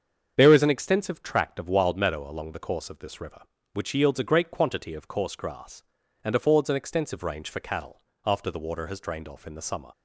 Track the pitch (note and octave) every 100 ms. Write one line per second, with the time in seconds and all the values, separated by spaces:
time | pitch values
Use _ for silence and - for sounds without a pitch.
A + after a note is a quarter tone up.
0 | _ _ _ - C#3+ D3 D3 C#3 - G3
1 | G3+ E3+ - A2 D#2+ - F2 F#2+ F2+ F2
2 | G2 D#2 C#2+ D#2 D#2 D#2+ - E2+ - D#2+
3 | D#2 - D#2 - - _ _ - - C#3
4 | C#3+ C3+ A2+ D#3+ F3 - D3 F#2 - D#2
5 | _ - F2+ - E2 C2+ - - _ _
6 | _ _ A2 A#2 - D#3 C#3+ C#3 - E3
7 | D3+ G2 F2 D2+ D2+ - - F2+ C2+ -
8 | _ _ G#2+ G2+ F#2 D#2+ D#2+ E2 D#2 F#2+
9 | - D#2+ D2+ C#2 - D#2 - E2+ C#2 _